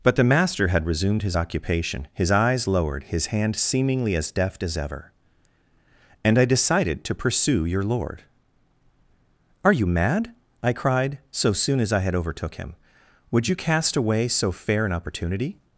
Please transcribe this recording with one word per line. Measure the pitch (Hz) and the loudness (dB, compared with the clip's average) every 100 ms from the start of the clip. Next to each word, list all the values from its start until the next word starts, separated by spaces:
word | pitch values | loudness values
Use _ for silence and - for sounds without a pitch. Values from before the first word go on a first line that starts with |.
But | 127 | 2
the | 127 | 4
Master | 123 143 180 - 95 | 4 4 2 0 2
had | 85 | 2
resumed | 80 78 98 104 | 0 0 0 0
his | 98 | 0
occupation, | 87 82 90 - 85 85 - 71 | -2 -2 -6 -2 -2 -2 -8 -10
his | - 90 | -2 2
eyes | 101 117 127 104 | 2 2 0 0
lowered, | 95 78 71 | 0 0 -4
his | - - - | -6 -6 -2
hand | 107 107 | -2 -2
seemingly | 107 - 131 135 131 113 | -2 -2 0 0 0 0
as | 82 78 | -2 -2
deft | - 92 - | -2 -2 -2
as | 90 82 | -6 -4
ever; | 71 69 - _ _ _ _ _ _ _ _ _ _ _ | -6 -10 -14 _ _ _ _ _ _ _ _ _ _ _
and | 110 113 | 2 4
I | |
decided | 123 127 - 170 156 76 | 4 2 2 0 0 -4
to | - | -6
pursue | - 123 - - 117 | -4 -2 0 0 0
your | 82 95 | 0 -2
lord. | 98 120 78 - _ _ _ _ _ _ _ _ _ _ _ _ _ _ | -2 -4 -4 -10 _ _ _ _ _ _ _ _ _ _ _ _ _ _
"Are | 196 | 2
you | 170 | 4
mad?" | 90 85 95 190 233 - _ _ | 2 2 2 0 -4 -12 _ _
I | 120 | -2
cried, | 123 139 127 135 139 _ | 0 0 0 -2 -6 _
so | - 123 | -2 0
soon | 101 - 135 | 0 0 0
as | 107 | 2
I | 104 | 2
had | 95 | 2
overtook | 90 82 78 80 | 0 -2 -6 -8
him. | - 73 78 _ _ _ _ _ | -8 -12 -14 _ _ _ _ _
"Would | 117 117 | 0 0
you | |
cast | - - 160 156 151 | -2 0 0 0 0
away | 110 110 120 | 0 0 0
so | - 101 | -2 -2
fair | 87 - 107 | -4 -2 0
an | 107 | 0
opportunity?" | 87 - - 85 95 139 - _ | -2 -6 -8 -6 -4 -6 -8 _